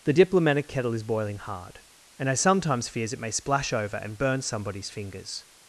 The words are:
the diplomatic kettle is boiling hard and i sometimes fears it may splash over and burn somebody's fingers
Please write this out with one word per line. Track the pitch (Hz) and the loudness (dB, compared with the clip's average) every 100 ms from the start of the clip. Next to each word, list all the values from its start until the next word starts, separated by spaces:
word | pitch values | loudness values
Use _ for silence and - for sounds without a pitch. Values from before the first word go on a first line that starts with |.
the | - | 4
diplomatic | 147 185 185 160 143 139 | 6 6 6 4 2 0
kettle | 135 123 | -2 -2
is | 113 | -2
boiling | 110 110 104 101 | -2 -2 -2 -6
hard | - 95 90 - - - - - | -10 -10 -12 -18 -20 -20 -20 -4
and | 135 | 0
i | |
sometimes | 131 190 190 170 123 113 | 2 4 4 2 0 -2
fears | 120 110 | -4 -4
it | 117 | -6
may | 113 | -6
splash | - - 139 - | -6 0 0 0
over | 117 104 104 | -2 -2 -6
and | 101 107 | -8 -2
burn | 135 131 | 0 0
somebody's | - 110 104 98 - | -2 -6 -6 -8 -10
fingers | - 101 95 87 - - - | -10 -10 -12 -12 -14 -16 -20